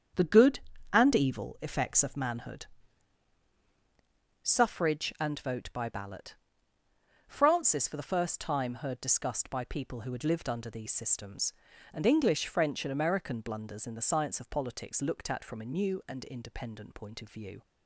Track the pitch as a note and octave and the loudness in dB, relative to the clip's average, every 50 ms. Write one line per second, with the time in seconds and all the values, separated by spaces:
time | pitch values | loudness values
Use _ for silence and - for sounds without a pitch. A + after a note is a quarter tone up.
0 | _ _ _ - F3+ - - G#3+ B3 C#4 - - - - - - - - - G#3+ | _ _ _ 0 2 10 10 10 10 10 6 0 -12 -14 -14 -14 -8 2 4 6
1 | B3 C#4 C4+ - C#3 C3 A#2+ A2 G#2 A#2+ - - - C#3 - D3 B2+ - - - | 6 8 6 6 4 2 0 -2 -6 -8 -8 -8 -10 -4 -2 -2 -2 2 2 0
2 | - C3 - C#3+ C3+ B2 A#2 A#2 - - A2 - - - - - - _ _ _ | 0 0 -2 -4 -4 -4 -4 -6 -8 -10 -12 -12 -14 -16 -18 -20 -20 _ _ _
3 | _ _ _ _ _ _ _ _ _ _ _ _ _ _ _ _ _ _ _ _ | _ _ _ _ _ _ _ _ _ _ _ _ _ _ _ _ _ _ _ _
4 | _ _ _ _ _ _ _ _ _ - - - A#3+ A3 - - F3 D#3+ D#3 D3+ | _ _ _ _ _ _ _ _ _ -2 4 4 4 4 4 0 2 2 2 0
5 | - - - - D#3 D3+ D3 C#3+ - C3+ B2+ B2 - - _ B2 A#2+ A2+ - G2+ | -2 -6 -4 -2 -2 -2 -2 -4 -4 -4 -4 -4 -6 -8 _ -4 -4 -4 -4 -6
6 | G2 G2+ F#2+ F2+ _ - - _ _ _ _ _ _ _ _ _ _ _ _ _ | -8 -8 -10 -12 _ -18 -20 _ _ _ _ _ _ _ _ _ _ _ _ _
7 | _ _ _ _ _ _ - - C#4+ D4+ E4+ F4 D#4+ - - C#3 - - - C#3+ | _ _ _ _ _ _ 2 4 6 6 6 6 2 2 2 2 -2 -2 -4 -8
8 | C#3 - F#3+ F3+ F3 E3+ - - - - D3+ C#3 B2+ B2 B2 A#2+ D3+ C#3 B2+ - | -4 0 0 0 0 0 -4 -8 -4 -2 0 0 0 -2 -4 -4 -4 -6 -6 -4
9 | - B2+ - - - C3 A2+ - - - - C3 B2 _ - D3 C3 _ C3 A#2 | 0 0 0 0 0 -2 -2 -4 -6 -4 -4 -6 -4 _ -4 -6 -4 _ -8 -8
10 | G#2+ B2+ B2 B2 D3+ D3+ E3 E3 - - A#2 A#2+ A2+ A#2 A2+ A2+ A2 G#2+ - - | -6 -6 -6 -2 0 0 0 0 0 -4 -4 -4 -6 -8 -8 -8 -8 -6 -8 -6
11 | A2+ - - - G#2 G2 G2+ F#2+ - - - _ _ - - - - - - D#3 | -2 -2 -4 -4 -4 -12 -6 -4 -4 -4 -6 _ _ -20 -20 -20 -20 -12 -6 2
12 | D#3 A3 D4 D#4+ C#4+ E3+ D#3 - - - - F#3 D#3+ D3 C3 - - C#3 C3+ C#3+ | 4 4 4 6 4 4 2 2 -2 -2 2 2 2 2 0 -4 -4 -4 -2 0
13 | D3+ E3 F#3 F#3+ _ - B2+ A2+ A2 A#2 A2 A2 G#2+ G#2 G2+ G#2+ - B2 A2+ A2 | 0 2 0 0 _ -4 -6 -6 -4 -6 -6 -6 -6 -8 -10 -10 -8 -8 -8 -6
14 | - - E3+ D#3 D3+ A#2+ - - - _ - D3 C3+ B2 - - - - - - | -2 0 0 0 0 -2 -4 -8 -8 _ -4 -2 -2 -2 -6 -8 -10 -8 -4 -2
15 | C#3+ C#3+ - - - - C3 - - - A#2+ A2 A2 A#2+ C#3 F3+ G#3 G3 F#3+ F3+ | -2 -2 -2 -4 -4 -6 -6 -6 -6 -8 -10 -8 -6 -4 -2 0 0 0 0 -2
16 | - - C3 C3 - - C3+ A#2+ A2+ - _ - C3+ A#2 A2 G#2+ G#2 - - - | -6 -8 -10 -10 -8 -10 -10 -10 -10 -10 _ -8 -8 -8 -8 -10 -12 -14 -14 -14
17 | G#2+ G#2 A2 - A2+ G#2+ - A2 G#2+ F#2+ G2 G2+ _ _ _ _ _ | -12 -12 -12 -12 -14 -12 -12 -10 -10 -10 -10 -12 _ _ _ _ _